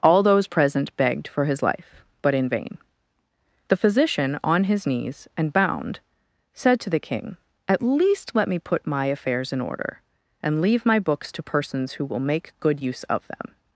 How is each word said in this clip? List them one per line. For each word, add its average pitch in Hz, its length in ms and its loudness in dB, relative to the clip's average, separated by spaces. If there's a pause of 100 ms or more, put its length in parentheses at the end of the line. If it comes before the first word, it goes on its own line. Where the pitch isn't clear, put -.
All 175 200 6
those 202 240 4
present 143 500 0
begged 131 320 -2
for 143 180 -2
his 147 160 -2
life, - 420 -4 (180)
but 139 120 2
in 131 140 0
vain. - 300 -4 (880)
The 190 80 4
physician 202 640 0
on 170 220 2
his 202 220 -2
knees, 123 420 -4 (100)
and 156 160 -2
bound, 190 460 -2 (540)
said 247 260 2
to - 100 -8
the 160 100 0
king: - 360 -8 (320)
"At 190 140 2
least 320 520 0
let 214 140 2
me 185 100 -2
put - 280 -4
my 139 200 -2
affairs 131 460 -2
in 131 100 -2
order, - 400 -8 (400)
and 151 200 0
leave 226 240 2
my 220 140 4
books - 340 -2
to - 80 -10
persons 135 520 -4
who 143 120 -6
will 120 140 -4
make 147 400 -4
good 143 240 0
use 127 240 -6
of - 220 -4
them. - 280 -14 (220)